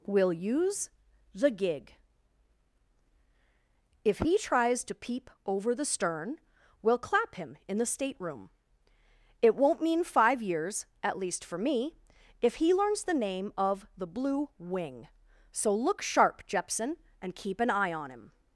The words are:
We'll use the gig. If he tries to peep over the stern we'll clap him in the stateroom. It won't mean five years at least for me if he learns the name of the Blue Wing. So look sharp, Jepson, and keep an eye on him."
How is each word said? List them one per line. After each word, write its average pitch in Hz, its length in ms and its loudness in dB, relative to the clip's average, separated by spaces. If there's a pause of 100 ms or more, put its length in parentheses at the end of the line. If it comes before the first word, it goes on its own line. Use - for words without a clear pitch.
We'll 190 280 4
use 269 560 -2 (440)
the 254 180 2
gig. 175 440 -4 (2000)
If 202 160 2
he 349 180 2
tries 247 480 0
to - 100 -8
peep - 340 -10 (160)
over 202 300 -2
the 285 100 -4
stern 175 520 -2 (440)
we'll 226 160 4
clap 415 380 -2
him 156 220 -12 (100)
in 196 100 -4
the 233 80 0
stateroom. 175 640 -6 (920)
It 226 140 8
won't 277 260 4
mean 330 220 2
five 240 380 4
years 180 440 -4 (180)
at 202 140 -2
least 185 280 -6
for 170 120 -8
me 254 380 0 (460)
if 240 140 2
he 320 180 4
learns 403 300 2
the 370 100 -2
name 202 440 -2
of 196 280 0 (120)
the 180 100 -6
Blue 277 500 -2
Wing. 170 500 -8 (440)
So 202 240 2
look 269 260 0
sharp, - 460 2
Jepson, 220 500 -4 (240)
and 185 140 -8
keep 190 240 -8
an 233 100 2
eye 196 240 0
on 151 160 -8
him." 120 220 -18 (240)